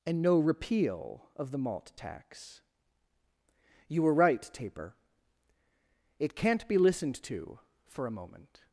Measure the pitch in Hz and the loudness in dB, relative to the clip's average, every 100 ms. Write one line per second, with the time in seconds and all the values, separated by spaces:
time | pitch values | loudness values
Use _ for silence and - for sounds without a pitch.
0 | - 165 175 175 156 156 - 226 139 87 | -2 2 4 4 4 0 -2 0 0 -2
1 | 60 52 - - 135 139 127 92 - - | -10 -14 -16 -10 -6 -4 -4 -4 -10 -14
2 | 87 76 _ - - - _ _ _ _ | -14 -14 _ -20 -20 -20 _ _ _ _
3 | _ _ _ _ _ _ _ _ _ 160 | _ _ _ _ _ _ _ _ _ 2
4 | 160 156 175 120 - - 107 80 82 _ | 4 6 4 4 -6 -12 -12 -10 -14 _
5 | _ _ _ _ _ _ _ _ _ _ | _ _ _ _ _ _ _ _ _ _
6 | _ _ 147 - 220 233 - 196 185 180 | _ _ -6 0 0 0 0 4 4 4
7 | 151 127 - 101 - - _ _ _ - | -6 -6 -10 -10 -10 -16 _ _ _ -10
8 | 123 107 87 87 139 - _ | -8 -8 -12 -18 -20 -20 _